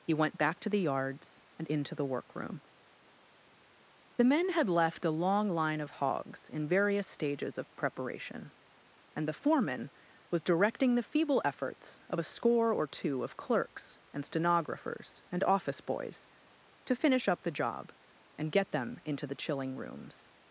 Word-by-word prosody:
He 165 - +2
went 155 0 +2
back 155 +3 +2
to 215 - -2
the 205 -1 +3
yards, 135 -3 -2 0.2
and 160 - -6
into 150 +2 -1
the 145 -3 -2
workroom. 130 -2 -6 1.6
The 240 - +7
men 300 +9 +5
had 325 - +3
left 165 -1 +3
a 165 - +3
long 195 +6 +2
line 155 -3 +1
of 145 - -6
hogs 135 -1 -3
in 150 -1 -4
various 200 +1 +3
stages 145 -3 -4
of - - -7
preparation, - - -5 0.6
and 155 0 -3
the 155 - -2
foreman 305 - +2 0.4
was 170 -3 +1
directing 210 +8 +4
the 240 - +3
feeble 300 +1 +2
efforts - - -4
of - - 0
a - - +2
score 230 -1 +3
or - - +1
two 135 -2 -3
of - - -6
clerks - - -2
and 145 - -4
stenographers 170 +1 -1
and 180 +2 -1
office 195 0 +2
boys - - -6 0.6
to 255 - +2
finish 255 -2 +3
up 175 - +3
the 170 - -2
job 145 - -3 0.5
and 155 0 -4
get 195 -1 +3
them 135 -6 -3
into 145 -1 -3
the 140 - -6
chilling 135 -4 -3
rooms. - - -12
170 Hz, 165 wpm, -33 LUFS, 150-210 Hz, 1.6 s, The